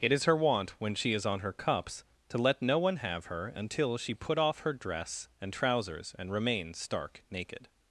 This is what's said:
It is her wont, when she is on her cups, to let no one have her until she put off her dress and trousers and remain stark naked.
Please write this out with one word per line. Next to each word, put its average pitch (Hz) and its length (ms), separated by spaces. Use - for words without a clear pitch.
It 117 100
is 139 140
her 165 100
wont, 139 440
when 107 160
she 117 180
is 107 140
on 98 140
her 98 120
cups, - 500
to 123 100
let 131 200
no 131 200
one 185 180
have 95 300
her 87 180
until 120 540
she - 160
put 156 240
off 151 220
her 156 120
dress 85 540
and 95 140
trousers 95 640
and 92 140
remain 104 420
stark - 560
naked. - 380